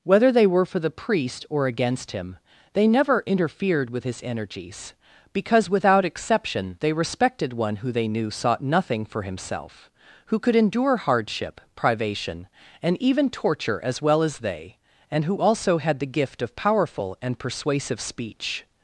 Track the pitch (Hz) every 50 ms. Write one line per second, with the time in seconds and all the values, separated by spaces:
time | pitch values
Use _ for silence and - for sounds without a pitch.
0 | _ - 190 208 240 262 233 240 220 190 175 180 185 - - 185 160 156 - -
1 | - - 220 170 131 123 - - - - 156 147 135 131 117 117 123 120 127 127
2 | - - - 101 87 90 95 _ _ _ _ _ _ _ _ 202 214 220 226 262
3 | 285 285 262 208 - - 190 185 175 147 - _ 196 190 175 147 135 117 120 123
4 | - 127 117 - - 123 117 113 107 101 - 101 87 90 - - - - - _
5 | _ _ _ - _ _ _ 196 - - 226 226 202 170 196 190 - 196 190 196
6 | 185 170 _ - - - 226 214 - - - 107 95 92 90 _ - 156 156 156
7 | 165 - - _ 240 254 247 - 165 131 123 117 110 104 107 101 107 127 113 117
8 | 113 110 107 113 110 107 - - - 120 117 - 147 131 151 185 185 - 123 110
9 | 110 - - 113 95 95 92 92 - - 95 82 73 78 - - - _ _ _
10 | _ - - _ _ - 220 214 - 247 220 226 220 196 - 233 262 277 262 202
11 | - - 127 117 107 - - - 104 82 _ - _ _ _ - - 131 117 110
12 | 113 107 104 - - - 85 85 90 - _ _ - - - - - 170 180 -
13 | 254 254 262 285 285 247 - - - 196 156 - - - 107 85 - 127 123 -
14 | 147 151 151 160 160 160 135 - 117 101 87 76 80 95 - _ _ _ _ _
15 | _ _ 147 151 151 160 202 - 165 202 226 - - 202 175 160 131 160 147 127
16 | 143 135 120 156 139 - - - 123 113 _ - - 208 220 214 175 - - -
17 | 104 92 95 _ - 127 123 _ - 127 - - - 151 143 143 - - 127 -
18 | - - - - 120 107 - _ - - - - - _ _ _